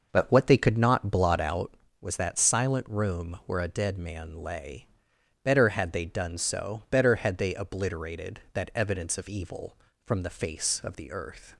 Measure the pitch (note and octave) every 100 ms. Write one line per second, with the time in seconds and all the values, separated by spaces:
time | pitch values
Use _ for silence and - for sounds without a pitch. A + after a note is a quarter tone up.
0 | _ G2 - B2+ - C3+ B2 A2+ A#2 B2+
1 | G2+ F#2+ F2+ E2+ D2+ F2 - - _ _
2 | G2+ - F2 - - A#2 C3 C3 - G#2
3 | G#2 F2 F2 F2 - F#2 F2 - G2+ F#2+
4 | E2+ E2 D#2+ D#2+ E2 E2+ D2 C2 _ _
5 | _ _ _ _ C3 C3+ A2+ - F2+ F2
6 | E2 - F2 E2+ - F2+ G2 A2 - C3
7 | B2+ A2 G#2+ F#2 G2 F2+ G2+ F#2+ F#2+ E2
8 | D#2+ E2 F2+ A2+ - G2+ F#2 - G#2 F#2
9 | E2 - F#2 G#2 E2+ - - _ _ _
10 | - G2 E2+ - E2+ D2+ - - - F2+
11 | C#2 F#2+ B1+ - -